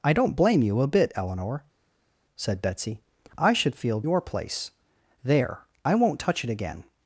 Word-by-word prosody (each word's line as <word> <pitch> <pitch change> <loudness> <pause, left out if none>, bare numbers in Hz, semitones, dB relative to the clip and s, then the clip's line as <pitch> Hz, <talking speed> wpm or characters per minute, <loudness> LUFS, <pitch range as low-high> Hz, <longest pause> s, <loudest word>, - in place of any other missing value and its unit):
"I 145 - +5
don't 250 +7 +2
blame 185 - +5
you 105 +3 +1
a 135 - +3
bit, 190 +8 +3
Eleanor," 95 +9 -5 0.7
said 100 -4 -4
Betsy. 105 +4 -4 0.4
"I 215 - +5
should 230 - +2
feel 110 -3 -2
your 175 +6 +1
place. - - -6 0.5
There! 135 -1 +1 0.2
I 185 - +4
won't 235 -1 +3
touch 175 -4 -1
it 120 - -5
again!" 105 -2 -7
130 Hz, 170 wpm, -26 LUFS, 110-175 Hz, 0.7 s, I